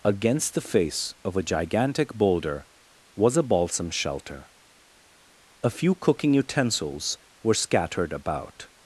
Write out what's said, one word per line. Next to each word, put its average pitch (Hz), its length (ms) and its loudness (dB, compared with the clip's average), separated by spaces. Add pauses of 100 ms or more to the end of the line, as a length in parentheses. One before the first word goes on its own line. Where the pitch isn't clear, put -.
Against 110 520 2
the 160 60 0
face - 520 0 (100)
of 95 140 -2
a 95 60 0
gigantic 104 720 -2
boulder 82 500 0 (500)
was 120 220 4
a 170 60 2
balsam 87 480 0
shelter. 71 580 -8 (1120)
A 123 80 2
few 175 240 0
cooking 151 400 2
utensils 117 880 -2 (240)
were 110 100 2
scattered 87 580 0
about. 71 560 -8 (180)